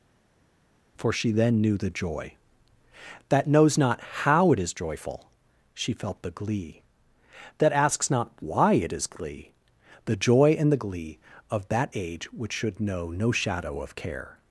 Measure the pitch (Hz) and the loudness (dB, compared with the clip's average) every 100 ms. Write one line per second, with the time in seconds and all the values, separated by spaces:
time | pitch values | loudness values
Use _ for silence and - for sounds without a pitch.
0 | _ _ _ _ _ _ _ _ _ - | _ _ _ _ _ _ _ _ _ -4
1 | 117 - 123 107 117 113 107 101 98 - | -2 0 0 2 4 4 2 0 -4 -6
2 | 90 76 - _ _ _ _ _ _ - | -6 -6 -10 _ _ _ _ _ _ -20
3 | - - _ 139 147 147 156 151 131 117 | -20 -20 _ 0 4 6 6 6 2 0
4 | - - 143 156 185 113 87 - 85 73 | -6 -2 2 4 4 2 0 -6 -8 -6
5 | - 65 _ _ _ _ _ - - 107 | -10 -12 _ _ _ _ _ -8 -6 -6
6 | 107 98 90 - 104 104 82 - _ _ | -8 -8 -10 -8 -4 -4 -6 -16 _ _
7 | _ _ _ - - _ 151 143 143 - | _ _ _ -20 -20 _ 4 4 2 0
8 | - 131 113 _ 80 98 185 165 80 78 | 0 0 -2 _ -4 2 4 4 0 -6
9 | - - 78 71 - _ _ _ _ - | -8 -8 -12 -12 -18 _ _ _ _ -12
10 | - 104 123 120 147 156 151 139 104 90 | -4 0 4 6 6 4 2 0 -2 -8
11 | 80 - - - _ 110 95 110 147 110 | -10 -14 -20 -20 _ -8 -2 -2 -2 -6
12 | 85 85 - 214 107 - 113 95 104 92 | -8 -10 -12 -10 -8 -4 -6 -4 -4 -4
13 | 85 87 113 117 110 87 78 71 69 - | -6 -2 -2 -2 -4 -4 -6 -8 -10 -10
14 | 92 65 - - _ | -10 -10 -12 -20 _